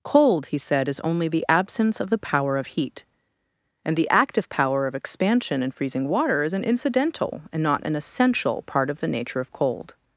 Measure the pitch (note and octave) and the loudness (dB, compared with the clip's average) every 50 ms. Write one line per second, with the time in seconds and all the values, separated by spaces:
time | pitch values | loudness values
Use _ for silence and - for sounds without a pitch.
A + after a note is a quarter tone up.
0 | _ - - D4 D4+ C4+ F#3+ D#3 C3+ - - C#3+ - - C#3+ C#3 C3+ C#3+ C#3 - | _ 4 6 6 6 6 4 2 0 -4 -6 -6 -2 0 0 0 0 -2 -4 -4
1 | - E3 E3+ E3+ E3+ D#3+ D#3+ D#3+ - - D#3+ E3+ F#3+ - - - A3 A3 G#3+ - | -2 -2 0 0 0 0 -2 -2 0 2 2 2 2 -2 -2 0 0 0 0 -2
2 | - F#3+ F#3+ - - - - C#3+ C#3 C#3 C3+ C3+ C3 - - - C#3 B2 _ - | -2 -2 -2 -4 -2 -2 -2 0 0 0 0 -2 -2 -2 -4 -4 -4 -4 _ -14
3 | - _ _ _ _ _ _ _ _ _ _ _ _ _ _ _ _ E3 D#3+ E3 | -20 _ _ _ _ _ _ _ _ _ _ _ _ _ _ _ _ -2 0 0
4 | D#3+ - - G3+ C4+ - - A3 F#3 _ - - C#3 C3+ C3+ C3+ C3+ C3 B2+ C3+ | 0 2 4 2 2 2 0 -4 -4 _ 0 0 0 2 2 0 0 -2 -4 -6
5 | - - - _ F#3 G3 A#3 F3 - - D3+ C3+ B2+ C3 - - C#3 C3 - C3 | -10 -10 -4 _ 2 2 2 2 2 0 -2 0 0 -2 -2 -4 -6 -4 -2 -2
6 | C3+ C#3 E3+ A#3+ D#4 C#4+ F3 D3 D3 D#3+ F#3 G3 - - A#3+ A#3+ - C#4+ A#3+ B3+ | -2 0 0 0 2 0 0 0 0 0 -2 -2 0 0 0 0 0 0 2 2
7 | C#4 E4 - - - - - - D3+ - - D#3+ D#3 D3+ C#3+ - - - D#3 D3 | 2 0 0 -2 -4 -4 -4 -10 -14 -6 -4 0 2 2 0 0 0 -2 -4 -4
8 | - - - - B3 B3+ A#3+ - - C3 G#2+ - - - - C3+ C3 C3+ D3 - | -4 -8 0 2 4 4 4 2 0 -2 -2 -2 -6 -2 0 0 0 0 -2 -4
9 | - D#3+ D3 A#2 B2 - - C3 B2+ _ - - D3 C3 A#2 - - - - _ | -4 -2 -2 -4 -4 -4 -4 -6 -6 _ -2 -2 0 0 0 -4 -10 -16 -20 _
10 | _ _ _ | _ _ _